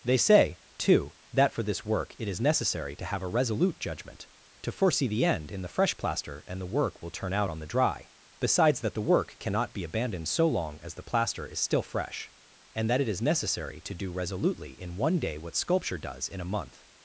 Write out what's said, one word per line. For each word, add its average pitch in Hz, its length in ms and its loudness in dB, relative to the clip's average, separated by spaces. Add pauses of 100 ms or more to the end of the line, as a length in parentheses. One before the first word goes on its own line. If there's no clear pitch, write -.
They 127 140 4
say, 123 420 6 (200)
too, 87 340 4 (180)
that 131 200 4
for - 100 -4
this 104 240 -2
work 104 320 0
it 110 100 -4
is 95 140 -2
necessary 85 540 0
to 92 100 -8
have 92 160 -4
a 92 60 -4
resolute 117 520 0
judgment, - 480 -8 (360)
to 120 80 -4
foresee 160 360 2
the 107 180 0
end 85 260 -2
in 95 100 -6
the 90 140 -8
fresh 190 240 2
plaster 78 500 -4
and 92 140 -6
the 92 120 -4
work 123 300 0
will 85 80 -6
turn 92 220 -4
out 98 180 0
on 80 120 -6
the 78 60 -8
dry; 120 440 0 (280)
besides 151 440 2
that 107 100 0
the - 80 -4
work 117 400 2
cannot 107 320 -2
be 92 120 -4
abandoned 92 440 -4
so 165 200 2
long 82 340 0
as 80 140 -10
the - 60 -10
plaster 113 440 -2
is - 120 -10
still - 240 2
fresh, - 480 -6 (440)
and 110 160 0
that 131 100 4
it 131 80 2
is 95 140 -2
necessary 107 580 -2
to - 140 -8
do 92 180 -4
resolutely 90 680 -2
in 87 180 -8
one 151 220 2
day 82 200 -2
what 80 180 -8
sculpture 175 420 0
does 65 300 -8
in 92 140 -8
a 90 80 -4
month. 85 340 -6 (200)